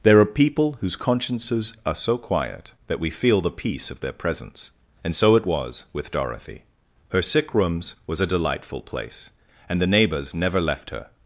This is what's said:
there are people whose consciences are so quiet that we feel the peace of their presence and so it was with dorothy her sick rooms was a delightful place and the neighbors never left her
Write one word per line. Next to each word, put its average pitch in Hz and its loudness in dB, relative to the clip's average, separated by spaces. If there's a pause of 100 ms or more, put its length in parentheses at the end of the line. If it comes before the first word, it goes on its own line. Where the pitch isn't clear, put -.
there 107 8
are 104 8
people 147 0
whose 92 -2
consciences 120 -2 (120)
are 78 -2
so 120 -2
quiet 65 -4 (140)
that 78 -4
we 80 0
feel 107 2
the 85 0
peace - -6
of - -12
their 65 -6
presence - -8 (320)
and 85 -2
so 110 6
it 110 2
was 69 -4
with 73 -8
dorothy 58 -6 (460)
her 92 0
sick - 0
rooms 85 0 (100)
was 82 -4
a 95 0
delightful 78 -4
place - -12 (360)
and 90 0
the 90 4
neighbors 78 2
never 90 0
left 76 -4
her 53 -10 (180)